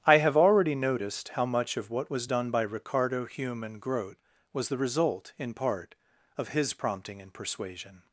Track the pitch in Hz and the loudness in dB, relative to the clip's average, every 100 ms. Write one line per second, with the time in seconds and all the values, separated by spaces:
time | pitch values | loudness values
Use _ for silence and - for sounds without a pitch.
0 | - 151 151 143 185 208 165 135 131 127 | 8 8 8 6 8 6 4 0 0 0
1 | 101 - - - 123 123 120 - 104 120 | -2 -6 -8 -2 0 0 0 -4 -4 -6
2 | - 135 120 123 123 117 107 107 - 135 | -4 -6 -2 -2 0 0 -2 -6 -2 0
3 | 127 127 120 - 131 117 110 107 131 127 | 0 -2 -6 -8 -6 -6 -10 -10 -4 -4
4 | 98 - _ _ _ 139 120 131 135 131 | -4 -12 _ _ _ -8 -4 -2 0 2
5 | 165 95 - - 123 110 131 98 80 - | 0 0 -10 -10 -10 -2 -2 -2 -8 -20
6 | _ _ _ - 120 151 143 - 120 98 | _ _ _ -10 -4 -2 -2 -4 -4 -4
7 | 104 98 98 - 101 - 95 92 98 92 | -8 -14 -16 -12 -10 -8 -10 -10 -16 -18
8 | _ | _